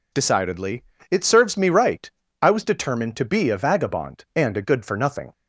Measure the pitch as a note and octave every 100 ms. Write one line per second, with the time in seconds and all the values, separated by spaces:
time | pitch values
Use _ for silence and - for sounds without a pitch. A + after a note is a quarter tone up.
0 | _ - - G#2+ F#2 F2+ F#2+ A#2 _ _
1 | _ F3+ - A3+ A#3 - F#3+ F3 A#3 F2+
2 | - _ _ _ E3+ A3 - G3 - A#2+
3 | A2+ A2+ A#2+ G#3+ C#3+ G2+ C#3+ F#3+ G#2+ F2+
4 | C#2+ - _ E3 C3 G2+ G2+ C3 - G2+
5 | C#3 F#2+ C2 _